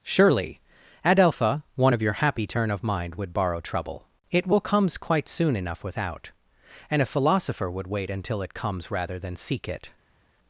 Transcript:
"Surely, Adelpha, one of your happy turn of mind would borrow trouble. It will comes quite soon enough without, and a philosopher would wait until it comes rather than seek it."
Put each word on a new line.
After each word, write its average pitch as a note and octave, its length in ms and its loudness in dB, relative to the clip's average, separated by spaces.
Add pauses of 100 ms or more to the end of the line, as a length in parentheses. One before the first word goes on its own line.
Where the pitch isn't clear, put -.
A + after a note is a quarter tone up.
"Surely, A#2 580 4 (420)
Adelpha, D#3 600 4 (120)
one C3 180 4
of A2 120 0
your G#2+ 100 2
happy B2 340 0
turn A2+ 240 0
of G2+ 120 -2
mind F2 320 -2
would F2+ 180 -6
borrow F2 280 0
trouble. - 460 -6 (240)
It F3+ 160 0
will G3+ 140 4
comes G3+ 360 2
quite - 320 -2
soon D3+ 280 2
enough F2 260 -6
without, F#2 480 -6 (600)
and D3+ 100 2
a B2+ 60 2
philosopher C#3 640 0
would F#2 160 -6
wait G2 240 -4
until G2 320 -4
it F2+ 100 -8
comes F#2 380 -6
rather F#2 280 -4
than F2+ 180 -6
seek - 320 -6
it." - 220 -10 (580)